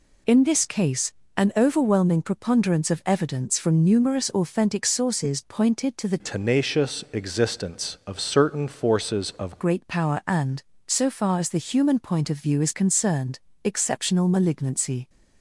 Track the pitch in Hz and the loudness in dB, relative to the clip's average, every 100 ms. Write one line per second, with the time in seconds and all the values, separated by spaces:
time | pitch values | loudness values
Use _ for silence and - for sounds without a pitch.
0 | _ _ - 247 269 302 - - 165 127 | _ _ 4 4 6 2 0 0 0 0
1 | - - - - 196 214 262 311 240 196 | -6 -8 -8 0 2 4 2 2 2 4
2 | 180 165 - 196 - 247 196 165 156 165 | 4 2 0 -6 2 2 2 0 0 -2
3 | - 190 151 131 127 - 170 160 165 226 | 0 0 0 -4 -4 -2 2 4 4 4
4 | 247 269 - 202 170 - 214 202 - - | 2 -2 -2 -2 -2 0 -2 -2 -4 -2
5 | 247 - 143 139 _ - 226 226 269 - | -2 -2 -4 -4 _ 0 0 0 -4 -4
6 | 202 185 - 101 104 135 135 156 135 - | -4 -4 -4 -4 2 2 2 0 -2 -4
7 | - 113 98 92 117 - 90 85 - - | -8 -8 -6 0 0 0 -8 -8 -10 -10
8 | - 95 - 143 147 147 143 - 120 110 | -12 -8 0 2 2 0 -6 -2 2 2
9 | - 104 92 - 95 - 175 180 - 175 | 0 -4 -4 -8 -10 -4 -2 -2 -2 -2
10 | 160 147 - 175 135 135 _ - - - | -2 -2 -2 -2 -2 -4 _ -20 -6 -2
11 | 262 - 202 180 170 170 - 262 285 269 | -2 0 -2 0 -2 -4 -2 0 2 0
12 | - 170 151 147 147 143 151 - 190 - | 0 -2 -2 -4 -2 0 -2 0 0 2
13 | 214 147 131 131 - - 208 - - - | 0 -2 -4 -10 -16 -8 -6 -4 -4 -4
14 | - 180 180 190 175 147 135 131 - 127 | 0 2 2 2 0 -2 -4 -4 -4 -6
15 | 127 _ _ _ | -8 _ _ _